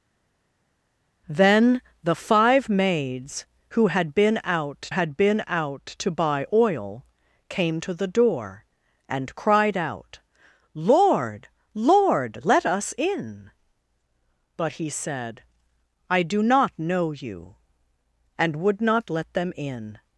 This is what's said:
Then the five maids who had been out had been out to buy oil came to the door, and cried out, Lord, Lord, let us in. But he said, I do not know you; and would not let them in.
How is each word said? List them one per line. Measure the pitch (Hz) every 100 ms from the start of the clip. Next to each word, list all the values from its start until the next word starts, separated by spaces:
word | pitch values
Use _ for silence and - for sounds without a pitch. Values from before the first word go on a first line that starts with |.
| _ _ _ _ _ _ _ _ _ _ _ _ -
Then | 151 196 214 240 247 _ _
the | 170
five | 165 - 214 226 269 254
maids | 190 190 165 135 127 135 - - _ _
who | - 214
had | 180 165
been | 170 208 220
out | 175 170 143 - -
had | 156 165 139
been | 202 214 -
out | 170 147 139 - -
to | 202
buy | 165 160 143 139
oil | 214 233 143 101 110 _ _ _ _ _
came | - 165 160
to | 180
the | 170 196
door, | 233 240 147 101 98 _ _ _ _ _
and | 135 131
cried | - 220 208 214
out, | 185 156 101 _ - _ _ _ _ _
Lord, | 151 165 311 392 214 117 104 - _ _
Lord, | 214 240 403 381 175 123 117
let | 151 302 190
us | 190 - -
in. | 330 370 113 101 95 _ _ _ _ _ _ _ _ _ _ -
But | 165
he | - 156
said, | - - 135 117 113 _ _ _ _ _ _ _
I | 180
do | 165 208
not | 220 269 233 -
know | 160 180 165
you; | 143 127 90 87 - _ _ _ _ _ _ _ -
and | 165 151
would | 196 202
not | 226 226 -
let | 160 156
them | 185 180 -
in. | 143 123 107 104 _